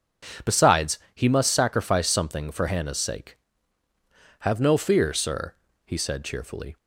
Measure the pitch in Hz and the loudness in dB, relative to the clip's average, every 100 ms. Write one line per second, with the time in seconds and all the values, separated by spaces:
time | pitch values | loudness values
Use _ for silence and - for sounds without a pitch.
0 | _ _ - - - - 156 80 78 - | _ _ -20 -6 -2 4 6 6 2 -6
1 | _ - 123 135 127 - 123 113 - 92 | _ 0 2 2 2 2 2 0 0 0
2 | 87 - 80 76 76 - 85 90 73 67 | 2 0 -2 -6 -8 -4 -2 -2 -4 -6
3 | - 53 - _ _ _ _ _ _ _ | -6 -8 -12 _ _ _ _ _ _ _
4 | _ _ _ _ 101 107 143 151 - 98 | _ _ _ _ -2 2 2 2 4 2
5 | 80 - - 73 - _ _ _ _ 87 | 2 -2 -4 -4 -8 _ _ _ _ -6
6 | - 73 71 65 - - - - | -4 -6 -6 -10 -8 -10 -12 -14